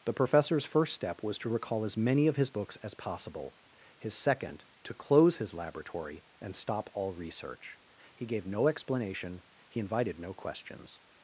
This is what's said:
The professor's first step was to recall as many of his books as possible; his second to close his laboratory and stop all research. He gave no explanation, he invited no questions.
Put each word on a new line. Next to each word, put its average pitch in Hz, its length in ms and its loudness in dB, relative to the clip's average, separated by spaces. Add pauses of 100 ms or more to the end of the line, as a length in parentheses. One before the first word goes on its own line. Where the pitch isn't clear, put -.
The 113 80 0
professor's 147 520 4
first 156 280 2
step - 280 -4
was 107 180 -2
to 120 100 -6
recall 113 360 0
as 104 100 -4
many 127 300 4
of 156 100 4
his 139 140 2
books - 280 -6
as - 180 -8
possible; 80 580 -8 (460)
his 107 160 -2
second 82 480 0 (180)
to - 140 -10
close 160 420 8
his 107 160 -4
laboratory 82 720 -8 (160)
and 98 160 -8
stop - 380 -2
all 98 200 -2
research. 80 680 -10 (360)
He 123 100 -8
gave 107 220 -4
no 104 200 2
explanation, 98 760 -2 (260)
he - 100 -4
invited 104 400 0
no 87 140 -8
questions. - 680 -10 (220)